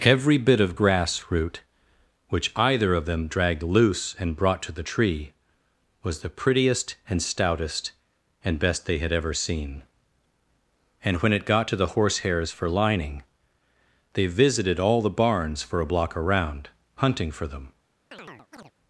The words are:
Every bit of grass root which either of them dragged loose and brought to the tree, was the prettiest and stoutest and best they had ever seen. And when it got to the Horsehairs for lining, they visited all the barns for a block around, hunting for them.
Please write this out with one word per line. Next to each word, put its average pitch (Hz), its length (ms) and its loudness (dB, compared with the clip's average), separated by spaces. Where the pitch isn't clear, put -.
Every 135 360 6
bit 120 200 4
of 92 160 2
grass 92 560 2
root 82 340 -2
which - 260 -2
either 110 400 2
of 82 100 0
them 82 220 -2
dragged 87 380 0
loose 98 520 2
and 82 200 -4
brought 95 260 0
to - 100 -12
the 80 100 -10
tree, 80 520 -2
was 85 160 -6
the - 100 -12
prettiest 127 680 0
and 90 140 0
stoutest 82 680 -2
and 80 140 0
best 87 260 0
they 82 140 -2
had 82 140 -2
ever 80 200 -2
seen. 73 520 -6
And 90 200 0
when 110 100 4
it 101 140 0
got 110 240 2
to 110 80 -2
the 92 180 0
Horsehairs 92 560 0
for - 180 -6
lining, 87 540 -2
they 98 120 2
visited 107 540 2
all 113 200 4
the 104 100 0
barns 90 520 0
for 87 180 -4
a 80 60 -2
block 85 300 -2
around, 80 540 -2
hunting 127 340 -2
for 80 160 -8
them. 69 280 -14